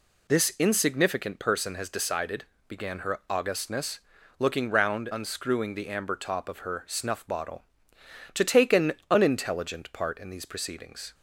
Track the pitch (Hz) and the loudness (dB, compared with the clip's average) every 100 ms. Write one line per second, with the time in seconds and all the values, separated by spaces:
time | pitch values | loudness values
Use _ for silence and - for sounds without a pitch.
0 | _ _ _ 160 - - 180 214 151 131 | _ _ _ 4 4 2 2 4 0 4
1 | 180 127 104 95 - 101 98 92 95 95 | 2 2 -6 -4 0 0 -2 -6 -6 -4
2 | - 87 85 101 - _ _ 98 98 90 | -2 -2 -2 -6 -10 _ _ -10 -8 -6
3 | 95 95 _ 95 90 92 - 113 - - | -4 -6 _ -2 -2 -4 -4 -4 -4 -10
4 | _ _ - _ 131 135 120 107 104 107 | _ _ -20 _ 0 2 2 4 4 0
5 | 113 113 110 - 123 123 107 101 101 101 | -4 -6 -6 -6 0 0 0 -4 -6 -6
6 | 98 95 - 92 92 90 92 90 - - | -4 -6 -2 -4 -4 -8 -6 -8 -6 -6
7 | 117 110 - 85 80 85 _ _ _ _ | -4 -6 -4 -6 -6 -10 _ _ _ _
8 | - - - - 190 247 254 190 156 - | -20 -20 -12 -2 6 6 8 4 4 -2
9 | _ 208 180 120 - 87 87 82 82 - | _ 6 6 4 -2 -4 -4 -8 -12 -4
10 | 85 82 98 92 - 95 - 82 - - | -4 -4 -10 -12 -10 -8 -8 -10 -14 -14
11 | - _ | -16 _